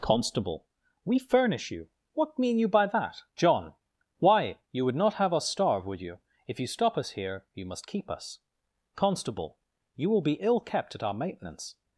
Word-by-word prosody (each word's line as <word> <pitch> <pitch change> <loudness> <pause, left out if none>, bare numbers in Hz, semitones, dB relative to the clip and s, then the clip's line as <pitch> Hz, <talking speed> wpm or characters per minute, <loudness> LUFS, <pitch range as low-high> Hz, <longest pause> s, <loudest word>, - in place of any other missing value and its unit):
Constable. - - 0 0.4
We 255 - +3
furnish 250 - +2
you! 80 -1 -10 0.3
What 310 +1 -1
mean 245 -3 +2
you 225 - +4
by 205 0 +5
that? 205 - -2
John. - - +3 0.5
Why, 205 +4 +5
you 130 0 -1
would 130 0 +1
not 210 +6 +3
have 195 -3 +2
us 155 -2 +1
starve, 155 - +1
would 95 -2 -8
you? 90 -1 -11 0.3
If - - -8
you 125 - -3
stop 225 - +1
us 145 - -3
here, 95 -1 -7
you 95 - -11
must 90 -1 -10
keep 200 -2 -7
us. - - -9 0.6
Constable. 180 - -2 0.4
You 165 +8 -1
will 215 -2 +4
be 150 -3 0
ill 230 +1 +3
kept - - -4
at - - -11
our - - -1
maintenance. - - -8
190 Hz, 185 wpm, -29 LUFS, -, 0.6 s, by